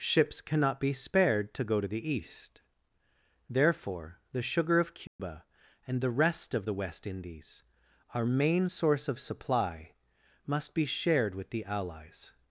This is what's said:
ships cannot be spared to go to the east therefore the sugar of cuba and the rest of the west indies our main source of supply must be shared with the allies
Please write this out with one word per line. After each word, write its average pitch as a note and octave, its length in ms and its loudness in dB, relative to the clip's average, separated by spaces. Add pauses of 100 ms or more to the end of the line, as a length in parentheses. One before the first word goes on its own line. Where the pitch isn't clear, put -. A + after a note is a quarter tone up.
ships - 380 2
cannot C#3+ 380 0
be C#3 140 0
spared B2 600 2
to - 100 -4
go G#2 160 2
to G2 80 0
the A2 220 -4
east - 540 -6 (840)
therefore G#2 680 2 (140)
the B2+ 100 -2
sugar E3+ 380 2
of - 160 0
cuba - 480 -10 (420)
and B2+ 160 0
the B2+ 80 2
rest C#3+ 460 0
of G2+ 100 0
the G#2 100 -2
west F#2+ 320 -4
indies F2 580 -10 (500)
our A#2 120 0
main D#3 440 4
source D3+ 400 2
of B2+ 120 -4
supply F2 760 -2 (520)
must D3 300 -4
be D#3+ 100 2
shared C3 480 2
with F#2+ 160 -8
the A2 160 -4
allies F2 680 -6 (200)